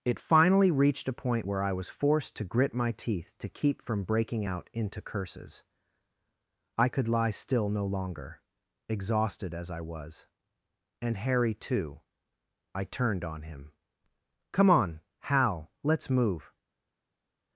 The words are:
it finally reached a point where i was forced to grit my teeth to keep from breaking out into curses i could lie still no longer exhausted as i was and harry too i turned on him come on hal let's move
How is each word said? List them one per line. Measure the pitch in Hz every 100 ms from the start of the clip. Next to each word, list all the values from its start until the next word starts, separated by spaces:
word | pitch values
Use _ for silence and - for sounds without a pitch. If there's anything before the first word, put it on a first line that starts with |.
it | - 117
finally | - 156 170 196 196
reached | 139 143 139 -
a |
point | 123 127 117
where | - 98
i | 98
was | 92 92
forced | - 143 151 - -
to |
grit | 98 117 135
my | 123 120
teeth | 110 - 98 - _
to | 101
keep | - 143 139
from | - 104
breaking | 92 113 113 117
out | 98 90 -
into | 117 104 -
curses | - 104 92 - 90 - _ _ _ _ _ _ _ _ _ _ _ -
i | 127
could | - 113
lie | 117 113
still | - - 123 104
no | 104 101
longer | 98 92 73 69 82 _ _ _ _ -
exhausted | 110 98 110 110 - 92
as | 85 87
i | 82
was | 82 80 76 - - _ _ _ _ _ _ _
and | 120 101
harry | 120 127 120
too | 107 - 120 76 73 _ _ _ _ _ _ _
i | 95
turned | 98 - 123 95
on | 82 78
him | 78 71 71 _ _ _ _ _ _ _ _
come | - 196
on | 156 92 80 _ _ -
hal | 143 123 85 78 _
let's | 147 156 -
move | 127 117 85 - _ _ _ _ _ _ _ _ _ _